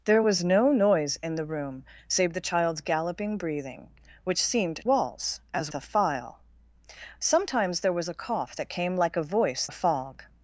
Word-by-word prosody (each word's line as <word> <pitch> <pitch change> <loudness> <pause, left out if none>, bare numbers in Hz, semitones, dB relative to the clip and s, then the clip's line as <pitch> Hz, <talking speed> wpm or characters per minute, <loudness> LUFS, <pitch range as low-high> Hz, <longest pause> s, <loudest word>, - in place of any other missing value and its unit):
There 215 +1 +6
was 200 -5 +3
no 205 +10 +5
noise 200 - +4
in 165 0 -4
the 160 - -3
room 145 -4 -7 0.2
save 180 -2 +3
the 185 - -4
child's 170 -2 0
galloping 175 +6 -2
breathing, 145 -8 -7 0.3
which 185 -1 +1
seemed 205 -4 0
walls 265 +4 0
as 155 -2 -3
a 145 - -6
file. 155 - -1 0.8
Sometimes 240 - +2
there 190 -2 +2
was 175 -1 -3
a 175 - -5
cough 230 +5 -5
that - - -6
came 180 +1 -2
like 170 -1 +1
a 170 - +1
voice 150 - 0
a - - -9
fog. 135 -7 -2
175 Hz, 170 wpm, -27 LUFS, 155-205 Hz, 0.8 s, There